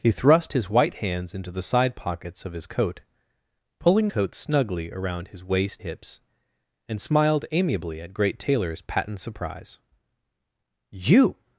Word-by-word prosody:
He 115 - +5
thrust 155 +9 +5
his 125 -8 0
white 115 +5 +3
hands 90 -2 -4
into 95 -2 -8
the 95 +1 -5
side 125 +6 +2
pockets 85 0 -7
of 95 - -8
his 85 -2 -8
coat, - - -2 0.8
pulling 205 +5 +4
coat 100 - -2
snugly 105 - -1
around 95 -1 -5
his 90 -2 -16
waist 95 +1 -1
hips, - - -9 0.7
and 110 -2 -5
smiled 150 +2 +3
amiably 130 - -1
at 85 +3 -13
Great 105 +3 0
Taylor's 90 - -1
patent 105 +4 -3
surprise. 105 +2 -9 1.1
"You! 170 - +5
100 Hz, 145 wpm, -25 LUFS, 90-135 Hz, 1.1 s, He